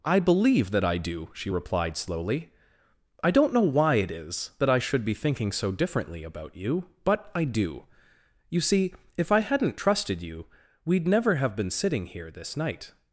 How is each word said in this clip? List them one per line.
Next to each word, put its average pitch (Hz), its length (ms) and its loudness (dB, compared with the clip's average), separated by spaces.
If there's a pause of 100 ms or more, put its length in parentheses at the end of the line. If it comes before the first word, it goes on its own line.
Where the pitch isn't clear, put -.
"I 180 160 4
believe 180 520 4
that 101 120 2
I 87 140 2
do," 85 360 -6
she - 160 -8
replied 87 500 -2
slowly. 92 560 -4 (720)
"I 175 80 4
don't 294 220 4
know 240 80 4
why 151 360 4
it 92 140 2
is 82 480 -10
that 135 100 2
I 127 100 4
should 120 260 -2
be 107 100 0
thinking 123 360 -2
so 98 200 -2
differently 95 520 -4
about 78 320 -12
you, 127 340 -4 (160)
but 208 300 0
I 170 100 0
do. 98 400 -2 (640)
You 170 120 0
see, 190 340 0 (220)
if 170 140 -2
I 214 100 6
hadn't 240 360 0
trusted 101 460 0
you 80 240 -10 (380)
we'd 170 220 0
never 208 280 2
have 131 200 0
been 98 160 -2
sitting 135 360 -2
here 82 240 -14
this - 260 -12
night." 147 360 -6 (200)